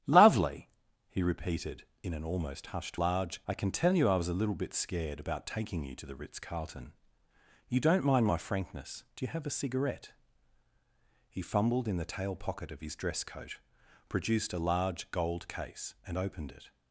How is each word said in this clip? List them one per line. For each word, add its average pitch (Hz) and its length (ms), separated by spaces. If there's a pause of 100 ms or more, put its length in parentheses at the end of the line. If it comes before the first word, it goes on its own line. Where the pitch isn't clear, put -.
"Lovely!" 135 640 (380)
he 95 120
repeated 85 640 (180)
in 87 120
an 78 100
almost 80 440
hushed - 340
large. 90 460
"I 101 80
can 98 160
tell 180 240
you 143 140
I 95 80
was 85 100
a 87 60
little 101 220
bit 82 180
scared 78 480
about 78 260
taking 95 380
you 65 100
to 67 120
the 67 100
Ritz 73 240
Carlton. 80 520 (760)
You 123 100
don't 165 260
mind 131 220
my 87 100
frankness, - 680 (100)
do - 100
you - 60
have 151 160
a 143 40
cigarette?" 131 640 (1160)
He 95 120
fumbled 113 460
in 98 100
the 82 80
tail 98 300
pocket 85 380
of 73 80
his 78 160
dress - 260
coat, - 380 (480)
produced 107 440
a 85 140
large 90 460
gold 85 340
case - 480 (100)
and 87 120
opened 87 340
it. - 200 (200)